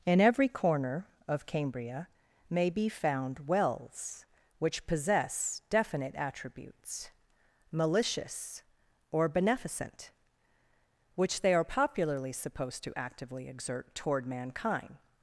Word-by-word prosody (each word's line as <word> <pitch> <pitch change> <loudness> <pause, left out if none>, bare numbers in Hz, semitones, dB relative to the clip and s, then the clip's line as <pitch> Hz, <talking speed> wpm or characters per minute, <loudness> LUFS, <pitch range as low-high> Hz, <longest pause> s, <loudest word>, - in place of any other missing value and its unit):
In 180 +1 +7
every 240 +6 +8
corner 160 - +1 0.2
of 150 -1 -1
Cambria 135 -1 -4 0.4
may 175 +1 +3
be 215 +5 0
found 140 -7 -1
wells 180 - 0 0.3
which 160 +1 -1
possess 170 +5 +2
definite 155 -11 +1
attributes, 135 -3 -7 0.6
malicious 165 +9 0 0.5
or 160 +1 +4
beneficent, 190 - 0 1.0
which 185 0 +2
they 190 -2 +6
are 165 -1 +5
popularly 165 - +1
supposed 130 0 -5
to - - -7
actively 130 0 -7
exert 125 0 -7
toward 140 -4 -1
mankind. 125 0 -4
160 Hz, 100 wpm, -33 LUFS, 130-185 Hz, 1.0 s, every